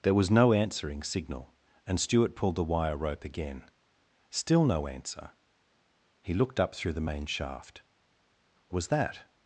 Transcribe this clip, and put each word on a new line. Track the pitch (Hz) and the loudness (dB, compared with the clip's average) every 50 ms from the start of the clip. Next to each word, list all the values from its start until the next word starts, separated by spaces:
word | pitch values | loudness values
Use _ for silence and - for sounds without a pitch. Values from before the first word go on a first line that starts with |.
| - | 4
There | 101 98 | 4 4
was | 101 98 90 | 4 4 6
no | 107 113 123 123 | 6 6 8 8
answering | 110 104 107 107 - - - 73 73 73 76 | 6 4 2 0 -4 -8 -8 -6 -8 -8 -8
signal, | - - 98 80 71 71 64 64 _ _ _ _ _ _ _ _ | -6 -6 -6 -6 -6 -10 -10 -10 _ _ _ _ _ _ _ _
and | - 95 92 | -4 -2 -2
Stuart | - - 117 117 117 - - | 0 2 4 4 4 2 0
pulled | - - 98 82 | -2 -2 0 0
the | 85 85 | 0 -2
wire | 80 82 82 80 78 76 | 0 0 0 0 -2 -2
rope | 71 78 76 73 - - | -2 -4 -4 -4 -6 -10
again. | 78 - 87 78 71 67 65 - - _ _ _ _ _ _ _ _ _ _ _ _ | -10 -8 -8 -8 -8 -10 -12 -16 -20 _ _ _ _ _ _ _ _ _ _ _ _
Still | - - - - 160 170 160 | -10 -8 0 2 4 4 6
no | 135 90 78 73 | 4 2 2 0
answer. | 71 65 65 - - - - - - _ _ _ _ _ _ _ _ _ _ _ _ _ _ _ _ _ _ _ | -4 -8 -10 -12 -12 -14 -12 -16 -18 _ _ _ _ _ _ _ _ _ _ _ _ _ _ _ _ _ _ _
He | 87 87 | -4 -2
looked | 95 131 - - - | -2 -2 0 0 -2
up | 92 - - | -2 -2 -2
through | - - 90 78 | -6 -6 -4 -4
the | 80 78 | -4 -4
main | 76 76 73 73 | -4 -4 -6 -6
shaft. | - - - 73 67 67 60 - - _ - _ _ _ _ _ _ _ _ _ _ _ _ _ _ _ _ _ _ | -8 -8 -8 -8 -8 -10 -12 -16 -20 _ -20 _ _ _ _ _ _ _ _ _ _ _ _ _ _ _ _ _ _
Was | 87 90 87 - | -4 -4 -2 0
that | 151 151 113 - - - - _ _ _ _ | 0 0 0 -2 -4 -10 -20 _ _ _ _